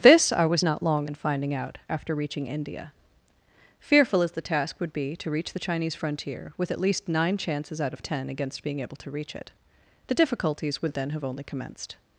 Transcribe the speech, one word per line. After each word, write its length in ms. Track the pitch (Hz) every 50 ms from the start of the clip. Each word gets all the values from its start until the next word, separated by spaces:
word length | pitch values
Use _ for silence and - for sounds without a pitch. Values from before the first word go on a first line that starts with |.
This 320 | - 240 311 330 - - -
I 140 | - 165
was 160 | 160 170 156
not 200 | 170 165 151 -
long 280 | 170 165 151 147 147 151
in 40 | 147
finding 400 | - - 151 143 139 139 143 143
out 240 | 131 127 131 - - _ -
after 260 | 156 143 - - 160
reaching 320 | 147 147 147 - 143 143
India. 460 | - 143 151 147 151 85 - - 147 _ _ _ _ _ _ _ _ _ _ _ _ _ _ _ _ _ _
Fearful 420 | - - 285 294 277 - - 180
as 100 | 175 165
the 100 | - 165
task 380 | - - 165 151 139 151 - _
would 140 | 170 165 -
be 220 | 151 139 135 165
to 140 | - - 160
reach 200 | 147 156 165 -
the 80 | - 175
Chinese 340 | - - 170 165 165 160 -
frontier, 600 | - - 151 147 147 - 147 123 90 - 156 -
with 140 | - 180 -
at 80 | - 170
least 300 | 185 196 190 - - -
nine 280 | 160 160 165 175 196
chances 440 | 196 - 180 151 147 151 - 156 160
out 120 | 151 131 156
of 80 | -
ten 280 | - - 160 135 135 135
against 340 | 135 135 143 131 - - _
being 160 | 151 143 143
able 180 | 123 - -
to 140 | - - 139
reach 240 | 139 147 151 - -
it, 160 | - - - _ _ _ _ _ _ _ _ _ _ _
the 80 | - 247
difficulties 680 | - 330 - 247 - - 160 147 - - 147 139 -
would 120 | - 156 -
then 160 | 139 135 143
have 140 | 151 151 135
only 200 | 131 127 - 147
commenced. 540 | - - 131 120 - - - - - - _ _ _ _